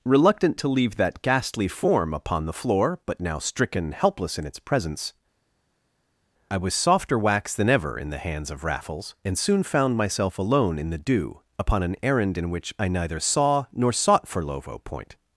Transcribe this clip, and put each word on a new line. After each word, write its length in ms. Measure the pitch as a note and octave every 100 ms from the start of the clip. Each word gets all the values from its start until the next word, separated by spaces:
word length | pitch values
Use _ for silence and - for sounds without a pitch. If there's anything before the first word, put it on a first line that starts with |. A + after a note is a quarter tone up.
Reluctant 520 | B2+ C3+ F3+ G#3 F3+ -
to 100 | C#3+
leave 280 | C3 B2
that 260 | - F2+ -
ghastly 460 | C3 C3 - A2+ F#2+
form 440 | - - D3 D#2+
upon 360 | D2+ - E2 D#2+
the 100 | -
floor, 420 | B2 G2 B2+ F3+
but 160 | - E2
now 160 | F2 D2+
stricken 540 | - - A#2+ G2+ D#2+
helpless 480 | D2 G3 - F2 -
in 80 | D2
its 100 | -
presence, 560 | - C#3 E2 D2 - _ _ _ _ _ _ _ _ _ _ _ _ _ _
I 60 | G2
was 160 | F#2
softer 440 | - F3 F#3 - A#2+
wax 360 | G#2 G#2 -
than 160 | - G#2+
ever 280 | C3 D2+ A#1
in 120 | D2
the 80 | D2
hands 340 | E2 D2+ D2+
of 140 | C#2+ E2
Raffles, 500 | C#2 - D#2 - -
and 140 | G2 F#2+
soon 260 | - G3
found 320 | F3+ D3+ C3+ A2+
myself 420 | G#2 - G2 -
alone 400 | G2 C#3+ G2+ D#2
in 120 | D#2+
the 80 | E2
dew 420 | C3 A#2+ C2+ - _ -
upon 240 | - G#2
an 140 | F2 F#2
errand 340 | B2+ C3+ G2 F2
in 120 | E2+
which 240 | F2 - -
I 120 | F#2+
neither 320 | F2+ E2 D#2+
saw 460 | - D3+ C#3+ C#3+ C3
nor 220 | - B2
sought 340 | A#2+ - G#3 -
for 160 | F#2+
lovo 360 | D2 C#2 - -
point. 360 | - C2+ G1+ - _